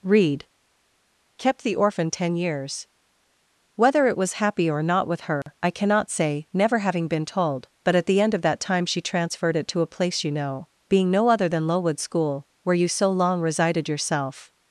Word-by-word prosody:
Reed 185 -8 +3 0.9
kept 260 -1 0
the 225 -6 -1
orphan 200 -5 +1
ten 170 +1 -2
years: 150 -5 -4 0.9
whether 260 +5 +5
it 225 - +1
was 190 +2 -2
happy 205 -5 +1
or 150 -1 -1
not 175 +4 +1
with 170 0 -3
her, 145 -3 -5
I 175 - +2
cannot 205 +3 +1
say, 150 -2 -2
never 220 +5 +2
having 180 -5 -1
been 155 -1 -2
told; 155 -6 -2 0.2
but 180 -1 +3
at 175 -1 +2
the 195 0 +4
end 215 +2 +3
of 205 - 0
that 160 -3 +1
time 180 -2 -1
she 175 - 0
transferred 170 -1 -1
it 155 - -2
to 170 - -1
a 165 - 0
place 180 +2 -2
you 155 - -2
know, 145 +1 -5 0.2
being 190 -2 +4
no 210 +5 +4
other 225 -6 +4
than 165 -2 -1
Lowood 165 -3 0
School, 145 -4 -2 0.2
where 180 0 +2
you 175 0 +3
so 195 +2 +2
long 180 -1 +1
resided 165 0 +1
yourself. 145 -3 -3
175 Hz, 195 wpm, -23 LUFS, 160-190 Hz, 0.9 s, whether